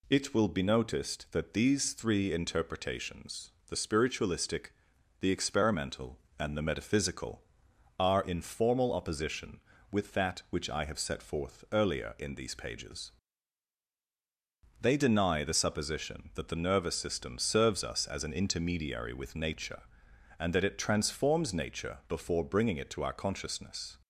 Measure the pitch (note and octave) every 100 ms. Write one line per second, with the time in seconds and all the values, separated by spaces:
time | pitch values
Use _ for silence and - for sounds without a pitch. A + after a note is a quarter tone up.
0 | - C#3 C#3 A2+ G#2 E2 F#2 A2+ A2 C#2+
1 | C#2 - - E2+ D#2 G2 B2+ C#3 - -
2 | A2+ G#2 G2 E2 E2+ E2+ - D2+ - B1
3 | - - - - - _ - - - G#2+
4 | B2 - G#2+ D#2+ - D#2+ - _ _ _
5 | _ _ F#2+ F#2 - G2+ G#2+ F#2 C2+ -
6 | B1+ C2 _ - D2+ D2+ D#2 C#2+ - G#2+
7 | F2 - A#1 - _ _ _ _ _ -
8 | F#2 G2 F#2 E2+ - - A2+ B2 B2+ F2+
9 | F2 D2 D2+ - - - _ - - G2+
10 | - - F#2 F2+ - F2+ - D2 D#2 D#2
11 | - - - D#2 C2+ - - G#2+ G2+ C#2
12 | G#1+ - C#2+ C2+ B1 - B1 A1 - -
13 | - _ _ _ _ _ _ _ _ _
14 | _ _ _ _ _ _ _ _ A#2 C#3+
15 | C#3 G#2+ F#2 D#2 D2 D#2 E2 E2 D2 D2
16 | - - - - - E2 F2 G2 E2+ -
17 | - - C2 B1 - A2 A2+ G2 A#1 -
18 | - C#2+ D2+ D2 G2 F2 E2+ F2 D2 A#1
19 | A#1 B1+ C2 D#2 D#2+ D#2+ - - - -
20 | - - - - E2+ F2 F#2+ - - G#2+
21 | G#2 - C#3 D#3+ D3 F2 B1+ - - -
22 | - E2 - E2+ D2 G2 A#2 D2+ C2 -
23 | C#2 - G2 F#2 - - B1 - - -